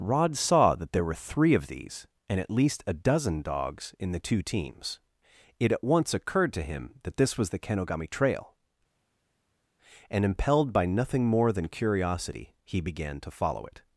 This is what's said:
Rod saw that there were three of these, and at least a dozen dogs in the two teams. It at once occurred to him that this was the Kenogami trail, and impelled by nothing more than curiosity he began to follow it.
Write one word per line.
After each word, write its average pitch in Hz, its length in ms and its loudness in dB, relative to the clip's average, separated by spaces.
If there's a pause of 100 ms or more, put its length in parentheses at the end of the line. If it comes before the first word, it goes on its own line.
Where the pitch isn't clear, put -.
Rod 147 320 0
saw 135 380 6
that 80 200 -6
there 87 100 2
were 82 100 -2
three 156 400 2
of 73 140 2
these, - 400 -12 (200)
and 95 120 0
at 90 100 -6
least 131 380 0
a 98 60 -2
dozen 98 500 0
dogs 71 560 -6
in 90 140 -4
the 87 60 -4
two 104 220 0
teams. - 580 -6 (600)
It - 140 2
at - 120 -2
once 156 300 2
occurred 180 400 -2
to 87 80 -4
him 71 400 -8
that - 160 -8
this 135 180 2
was 101 140 0
the 95 80 -6
Kenogami 85 500 -4
trail, - 460 -2 (1600)
and 101 120 2
impelled 139 480 2
by 98 140 4
nothing 120 400 0
more 113 260 4
than 92 160 -2
curiosity 92 880 -2 (100)
he - 160 -2
began 76 420 -6
to 82 100 -12
follow 67 340 -2
it. - 180 -20 (140)